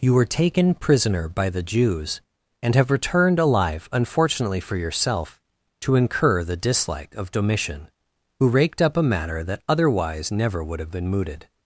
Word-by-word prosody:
You 130 -1 +4
were 125 -1 +5
taken 175 - +2
prisoner 110 - +1
by 95 +3 -2
the 90 0 -4
Jews 90 -4 -1 0.4
and 120 0 +1
have 135 0 +4
returned 180 +6 +3
alive, 95 - +1
unfortunately 125 -5 0
for 90 - -7
yourself, 85 -3 -2 0.4
to 135 - +1
incur 120 -8 +2
the 90 +1 -5
dislike 85 - -1
of 100 -4 -9
Domitian, 100 -8 -2 0.5
who 130 -1 +5
raked 150 +8 +2
up 160 -1 +3
a 170 - +3
matter 80 - -2
that 95 +5 -7
otherwise 115 - +1
never 105 -5 -2
would 80 +1 -8
have 80 0 -9
been 90 +1 -7
mooted." 95 0 -5
105 Hz, 165 wpm, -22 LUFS, 85-135 Hz, 0.5 s, were